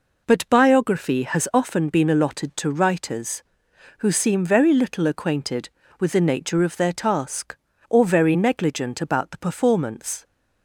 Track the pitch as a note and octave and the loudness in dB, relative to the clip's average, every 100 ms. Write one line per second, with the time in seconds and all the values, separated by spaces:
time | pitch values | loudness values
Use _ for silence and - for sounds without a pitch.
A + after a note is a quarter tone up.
0 | _ _ - A#3 - A#3+ C4+ C4 A#3+ F#3 | _ _ 0 0 4 4 6 4 2 -4
1 | - B2+ A#2+ E3 - - - F#3 D#3 E3 | -2 -2 -2 -4 0 -2 0 -2 0 2
2 | D#3 D#3 D3 - C#3+ - D#3 C#3+ F#3 F3+ | 2 2 0 -4 -10 -6 -6 0 0 -2
3 | - A#2 A#2 - _ _ _ _ - _ | -8 -8 -8 -12 _ _ _ _ -20 _
4 | G#3+ E3+ A#3 G3 F3 G#3 D#4 C4+ A#3+ - | -2 0 0 0 2 4 4 2 0 -2
5 | D#3+ - E3 D3 - B2 - _ _ _ | -2 -2 -4 -4 -4 -8 -8 _ _ _
6 | F3+ G3 E3+ - - E3+ F3 - F3 F3 | 0 2 2 0 -2 0 -2 0 -4 0
7 | A3 F3+ C3 - - - _ _ _ A#3 | -2 -2 -4 -10 -12 -20 _ _ _ 2
8 | G#3 F3 D#3+ E3 A3+ B3+ E3 - B2 B2 | 4 4 4 2 0 0 -4 -4 -8 -6
9 | D#3+ C3 C3 - F3+ - B3 G#3+ B2 A2 | -4 -2 -4 -8 -8 0 0 0 -2 -8
10 | - - _ _ _ _ | -12 -12 _ _ _ _